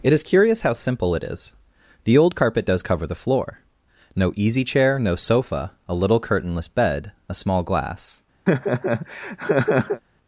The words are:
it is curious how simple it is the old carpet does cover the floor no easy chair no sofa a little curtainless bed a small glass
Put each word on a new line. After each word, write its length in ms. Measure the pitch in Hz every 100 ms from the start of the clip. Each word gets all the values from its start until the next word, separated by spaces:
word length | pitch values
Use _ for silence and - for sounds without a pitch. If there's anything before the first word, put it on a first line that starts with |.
it 100 | 127
is 100 | 151
curious 380 | - 185 220 220
how 120 | 147
simple 400 | 117 - 123 90
it 80 | 82
is 300 | - - - - _ _ _ _
the 120 | - 127
old 180 | 170
carpet 300 | - 120 113
does 180 | 98 92
cover 240 | - 87 80
the 80 |
floor 460 | - - 131 - - _ _ _ _ _ -
no 160 | 185
easy 300 | - 104 120
chair 340 | 127 139 135 135
no 180 | 107 87
sofa 560 | - 120 - 71 78 _ -
a 60 |
little 260 | 87 95 113
curtainless 480 | - 98 87 85 -
bed 440 | - 104 71 101 _ -
a 60 |
small 280 | 92 101 92
glass 600 | 87 90 65 92 - - _ _ - 139 - 123 - 117 - - - 202 - 285 - - - 392 _ _